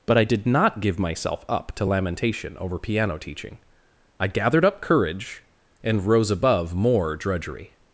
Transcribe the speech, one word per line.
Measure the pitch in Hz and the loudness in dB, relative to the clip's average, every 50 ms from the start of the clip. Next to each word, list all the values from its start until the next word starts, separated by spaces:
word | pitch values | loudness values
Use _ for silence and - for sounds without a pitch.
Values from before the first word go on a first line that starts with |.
| _ | _
But | - 117 | 4 4
I | 117 110 | 4 6
did | 104 123 107 104 | 4 2 0 2
not | 123 123 147 - 110 - 107 | 0 2 2 2 2 0 0
give | 98 101 87 90 | -2 -2 0 0
myself | 95 85 80 - - 85 82 - - | -2 -4 -4 -4 -4 -4 -4 -4 -4
up | - 117 87 - - - | -4 -4 -4 -4 -8 -6
to | - 104 | -4 0
lamentation | 92 98 95 95 90 87 - - 117 107 - - 78 - | 0 0 0 0 -2 -2 -2 -2 -2 -2 -4 -8 -10 -10
over | - 90 92 90 | -8 -6 -6 -6
piano | 85 - - 104 107 110 101 78 | -6 -4 -2 -2 0 0 -2 -4
teaching. | 76 - 73 73 - - - - - _ _ _ _ _ _ _ _ _ _ _ _ | -6 -10 -12 -12 -12 -14 -14 -16 -20 _ _ _ _ _ _ _ _ _ _ _ _
I | 95 | -4
gathered | 92 - 101 101 120 151 165 170 | -2 0 0 2 4 4 6 4
up | 202 - - | 4 2 0
courage | - - 170 139 95 78 85 95 104 - - - _ _ _ _ _ _ _ _ | 0 2 4 4 4 2 -2 -6 -10 -12 -14 -18 _ _ _ _ _ _ _ _
and | - 98 107 104 90 | -2 0 0 0 2
rose | 101 113 113 110 101 | 4 4 4 4 2
above | 104 87 131 131 117 90 85 85 87 | 0 2 2 2 2 2 0 -2 -2
more | 90 104 123 123 104 85 78 78 | 0 2 4 4 2 2 0 -4
drudgery. | 76 - 98 92 85 78 78 67 58 - - _ _ _ _ | -4 -2 -2 -2 -2 -4 -8 -12 -12 -14 -18 _ _ _ _